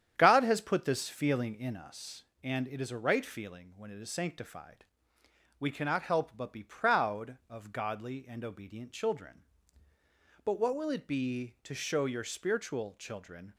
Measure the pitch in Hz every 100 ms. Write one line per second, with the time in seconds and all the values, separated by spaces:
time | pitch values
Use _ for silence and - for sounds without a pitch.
0 | _ - 170 254 233 214 - 190 - 131
1 | - - 147 131 117 107 127 101 71 -
2 | - - _ _ 131 131 127 135 127 120
3 | 120 233 254 - 101 87 90 92 104 101
4 | 110 - 175 - 117 85 73 - _ _
5 | _ _ _ _ _ _ 143 - 147 170
6 | - 165 - 110 120 110 101 - 233 214
7 | 113 104 120 131 _ 113 107 101 107 110
8 | 120 135 123 117 113 101 98 107 120 -
9 | 220 156 80 - _ _ _ - - _
10 | _ _ _ _ - 190 240 277 311 247
11 | - 139 127 123 123 _ - 135 - 151
12 | 135 120 113 - 180 220 - 135 107 -
13 | - 104 92 87 95